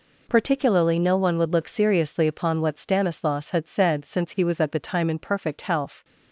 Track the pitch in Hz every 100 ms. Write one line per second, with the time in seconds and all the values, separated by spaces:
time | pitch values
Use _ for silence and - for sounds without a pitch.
0 | _ _ _ 233 - 277 247 185 165 170
1 | 175 190 185 170 165 165 - - 214 185
2 | 151 - 156 - 170 160 156 - - 190
3 | 190 165 151 147 - 170 - - 180 147
4 | - 185 175 - 175 165 151 151 - 180
5 | 165 160 - 202 - - - 160 139 -
6 | _ _ _